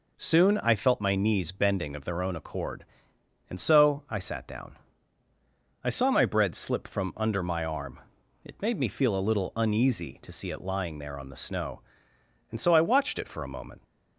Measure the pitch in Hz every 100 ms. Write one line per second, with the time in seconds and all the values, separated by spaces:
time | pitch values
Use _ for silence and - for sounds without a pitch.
0 | _ _ - 160 190 214 117 110 131 123
1 | 101 98 104 104 85 - 101 98 76 73
2 | 73 87 92 87 - 95 78 62 - _
3 | _ _ _ _ _ 95 - 151 147 143
4 | - 107 - 71 - 62 50 - _ _
5 | _ _ _ _ _ _ _ _ 127 -
6 | 262 226 117 107 98 - - 123 - -
7 | 92 - 110 101 87 85 80 78 69 -
8 | - _ _ _ - - 220 202 117 -
9 | 127 95 98 104 92 - 113 107 131 113
10 | 76 64 - - 92 78 92 95 87 76
11 | 71 71 67 67 - 92 76 60 _ _
12 | _ _ _ _ _ 110 175 165 165 262
13 | 269 - - - 67 65 57 - _ _
14 | _